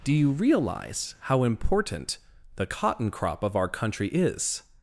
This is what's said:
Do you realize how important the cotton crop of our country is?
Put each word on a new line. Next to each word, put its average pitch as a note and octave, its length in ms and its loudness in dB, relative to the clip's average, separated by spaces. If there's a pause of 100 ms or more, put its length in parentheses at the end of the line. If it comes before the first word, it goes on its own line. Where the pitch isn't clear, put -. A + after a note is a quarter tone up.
Do C#3+ 100 2
you D3 180 4
realize C#3+ 880 0
how C3+ 240 2
important A2+ 720 0 (380)
the F#2+ 100 -2
cotton A2 480 -2
crop - 320 -2
of G2+ 140 -2
our F#2 100 2
country G#2 400 -4
is? - 560 -2 (200)